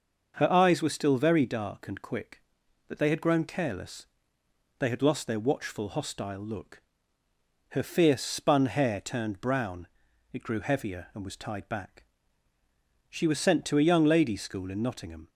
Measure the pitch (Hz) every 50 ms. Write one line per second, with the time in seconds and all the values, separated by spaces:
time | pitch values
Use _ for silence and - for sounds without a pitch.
0 | _ _ _ _ _ _ _ - 170 - 180 180 185 185 170 143 165 147 - -
1 | - 147 135 120 139 160 170 160 131 107 127 113 104 98 98 - - - 98 -
2 | - - - 101 - _ - _ _ _ _ _ _ _ _ _ _ _ - -
3 | 147 151 160 156 - 165 165 165 156 - - - 175 135 98 90 87 - - -
4 | - _ _ _ _ _ _ _ _ _ _ _ _ _ _ _ 139 123 120 117
5 | 135 147 151 - - - 113 107 107 131 151 - - - - - 107 98 - 156
6 | - - - - 107 98 98 98 104 107 110 92 - _ - - _ _ _ _
7 | _ _ _ _ _ _ _ _ _ _ _ _ _ _ - 139 123 - - 175
8 | 170 156 135 - - - - - _ 165 147 139 135 123 - 147 143 120 104 95
9 | _ - - 123 113 110 101 - - 123 135 135 120 98 90 87 87 _ _ _
10 | _ _ _ _ _ _ - 123 _ - 113 104 95 - 143 - - 104 90 87
11 | 85 - _ 110 95 98 - _ - 117 107 101 98 _ 110 104 92 _ _ -
12 | _ _ _ _ _ _ _ _ _ _ _ _ _ _ _ _ _ _ _ _
13 | _ _ - - 175 160 151 - - 196 165 143 - - 147 147 147 165 180 165
14 | 156 147 160 170 160 127 101 95 - - - 98 92 92 95 101 113 127 113 -
15 | - 87 82 80 78 _ _